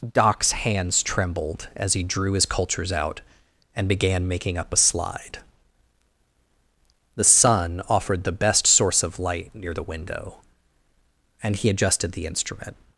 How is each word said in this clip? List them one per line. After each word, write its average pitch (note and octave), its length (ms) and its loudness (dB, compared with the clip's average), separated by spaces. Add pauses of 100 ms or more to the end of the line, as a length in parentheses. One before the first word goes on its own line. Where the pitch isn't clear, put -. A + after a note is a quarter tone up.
Doc's A2 500 2
hands F#2+ 520 0
trembled F2 720 -4
as G2 180 -2
he F#2+ 100 0
drew F#2+ 300 -2
his F#2 140 2
cultures F2+ 460 -2
out D2+ 280 -2 (540)
and G2 140 -2
began F#2 400 2
making F2+ 280 -2
up E2+ 160 -6
a F2 40 0
slide. - 640 0 (1800)
The G#2+ 80 0
sun F2+ 640 4
offered F#2+ 340 0
the F2+ 100 -2
best G#2 340 2
source - 360 4
of E2+ 160 -6
light F2+ 360 -4
near F2+ 200 -8
the E2+ 80 -6
window, E2 600 -10 (1000)
and G#2 140 0
he A2 120 0
adjusted F#2+ 440 0
the E2 140 -8
instrument. - 500 -8 (200)